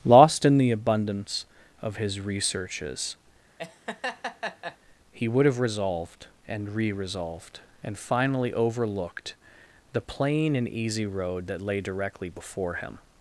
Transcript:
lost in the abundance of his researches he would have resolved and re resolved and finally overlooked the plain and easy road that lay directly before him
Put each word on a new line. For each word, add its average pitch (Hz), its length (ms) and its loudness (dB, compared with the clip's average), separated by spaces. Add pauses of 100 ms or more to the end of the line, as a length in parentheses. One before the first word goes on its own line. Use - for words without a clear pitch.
lost 135 420 10
in 143 120 8
the 127 140 6
abundance 107 720 0 (380)
of 107 140 -6
his 101 220 -4
researches 98 960 -6 (2000)
he 120 160 -2
would 131 160 4
have 127 140 4
resolved 98 720 -4 (200)
and 104 260 -8
re 110 160 0
resolved 92 680 -8 (260)
and 101 140 -8
finally 127 560 0
overlooked 110 800 -2 (580)
the 117 80 0
plain 151 540 0
and 120 120 0
easy 110 380 -2
road 92 420 -4
that 92 140 -6
lay 101 180 -2
directly 95 520 -6
before 90 440 -6
him - 260 -10 (200)